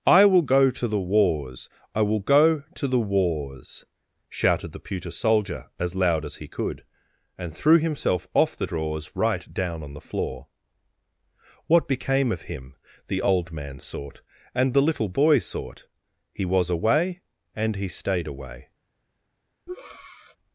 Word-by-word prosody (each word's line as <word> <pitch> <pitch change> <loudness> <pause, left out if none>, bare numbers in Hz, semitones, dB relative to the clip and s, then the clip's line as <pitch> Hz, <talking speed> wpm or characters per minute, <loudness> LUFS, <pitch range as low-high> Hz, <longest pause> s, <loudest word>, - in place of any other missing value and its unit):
"I 195 +3 +9
will 190 -3 +6
go 135 -3 +4
to 120 - -2
the 105 -2 0
wars! 90 - 0 0.2
I 110 - 0
will 105 0 +1
go 145 +6 +5
to 140 - -2
the 130 -1 +2
wars!" 85 - -2 0.4
shouted - - 0
the - - -10
pewter 90 -3 -6
soldier 105 +1 0
as 90 0 -2
loud 85 -4 +1
as 75 - -7
he - - -9
could, - - -5 0.5
and 85 -4 -7
threw 155 - +6
himself 155 - -1
off - - +3
the - - -1
drawers 80 -1 -4
right 110 -5 -1
down 85 -4 -3
on 70 0 -9
the 75 - -12
floor. 65 -1 -4 1.2
What 170 -2 +4
became 135 -1 +1
of 90 -4 -4
him? 65 -5 -9 0.3
The - - -1
old 90 -3 +1
man 70 -4 -8
sought, 70 -1 -7 0.3
and 130 0 +2
the 140 - +5
little 145 -9 0
boy 145 - +4
sought; - - -7 0.4
he 95 - -3
was 90 -1 +1
away, 155 - +1 0.3
and 110 +1 -1
he 100 -1 -3
stayed 90 -2 -2
away. 65 -4 -10
95 Hz, 150 wpm, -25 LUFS, 80-130 Hz, 1.2 s, I